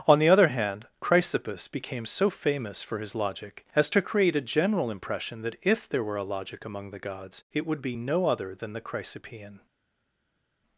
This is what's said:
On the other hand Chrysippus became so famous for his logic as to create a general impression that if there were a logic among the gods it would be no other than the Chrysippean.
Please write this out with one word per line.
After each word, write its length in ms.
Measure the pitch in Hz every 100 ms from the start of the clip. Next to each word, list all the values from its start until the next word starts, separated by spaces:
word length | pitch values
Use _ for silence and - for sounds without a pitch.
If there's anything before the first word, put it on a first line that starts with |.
| -
On 100 | 147
the 120 | 156
other 180 | 190 165
hand 400 | 127 104 101 - _
Chrysippus 680 | - 175 170 135 - 98 -
became 400 | 131 - 127 113
so 240 | - 196
famous 500 | - 151 143 110 98
for 160 | - 107
his 160 | 107
logic 520 | 113 101 95 101 - _
as 140 | - 147
to 120 | 202
create 360 | 180 214 185 151
a 40 |
general 500 | 120 147 185 208 123
impression 500 | 98 - 101 - 117
that 140 | 113 -
if 280 | 185 220 -
there 160 | 139
were 120 | 107 104
a 120 | 98
logic 360 | 98 95 107
among 260 | 110 101 101
the 100 | 98
gods 420 | 101 95 95 - _
it 140 | 151 165
would 140 | 151
be 160 | 127 120
no 320 | 123 165 175
other 260 | 117 95
than 200 | 98 110
the 80 | 110
Chrysippean. 800 | - 110 95 110 - 113 104 101 _ _ _ _ _ _ _ _ _ _ _